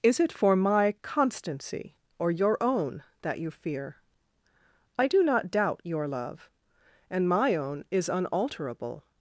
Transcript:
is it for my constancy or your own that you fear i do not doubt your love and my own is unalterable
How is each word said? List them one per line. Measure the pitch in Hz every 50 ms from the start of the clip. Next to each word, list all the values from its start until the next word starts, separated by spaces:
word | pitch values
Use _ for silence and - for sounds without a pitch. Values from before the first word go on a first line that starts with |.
| -
is | 226 254 -
it | 339 320
for | - - 214 196 190
my | 185 190 196 208 208 208 208 208 _ -
constancy | - - 294 277 262 - - - 170 143 139 - - - - - - _ _ _ _ _
or | _ 165 170
your | 170 165 196 208 220 -
own | 226 247 269 220 156 131 - 151 - _ _ _
that | - 160 135
you | - 165 160
fear | - _ _ 165 147 135 139 135 135 _ _ _ _ _ _ _ _ _ _ _ _ _ _ _ _ _ _ _ _
i | - 254
do | 277 - 392 359
not | 302 262 - - 180
doubt | - 208 208 170 - -
your | _ 170 165 156 151
love | 147 139 123 120 - - - - _ _ _ _ _ _ _ _ _ _ _ _ _
and | 190 185 180
my | 180 175 196 247 277 196
own | 156 139 156 147 143 - _
is | 190 190 170
unalterable | - - 185 185 - - 180 220 285 - - 156 127 117 _ 123 120 120 - _ _ _ _